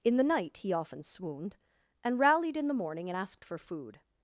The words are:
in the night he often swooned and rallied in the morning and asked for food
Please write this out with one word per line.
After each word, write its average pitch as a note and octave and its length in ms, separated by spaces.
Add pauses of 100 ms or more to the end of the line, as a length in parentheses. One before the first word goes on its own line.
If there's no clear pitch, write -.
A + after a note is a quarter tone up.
in A#3 140
the C4 60
night C#4 340
he F#3+ 160
often D3+ 300
swooned E3 540 (460)
and B3 140
rallied D4+ 400
in D4 100
the C#4+ 60
morning E3+ 360
and F3+ 80
asked F#3+ 280
for E3+ 140
food C#3 420 (240)